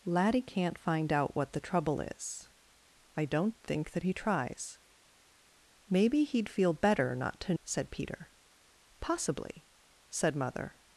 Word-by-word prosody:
"Laddie 190 +8 +4
can't 180 -8 -1
find 160 -2 +1
out 145 -2 +2
what 145 -2 -1
the 150 - -1
trouble 155 -2 0
is?" - - -7 0.7
"I 155 - +1
don't 165 +10 +1
think 155 +1 -3
that 175 - -3
he 185 +1 +2
tries." - - -2 1.1
"Maybe 225 +11 +6
he'd 245 -7 0
feel 180 -4 +4
better 150 -8 +4
not 130 - -3
to," 185 - 0
said - - -2
Peter. - - -8 0.7
"Possibly!" 335 +1 -3 0.4
said - - +2
mother. - - -4
175 Hz, 135 wpm, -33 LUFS, 155-210 Hz, 1.1 s, Maybe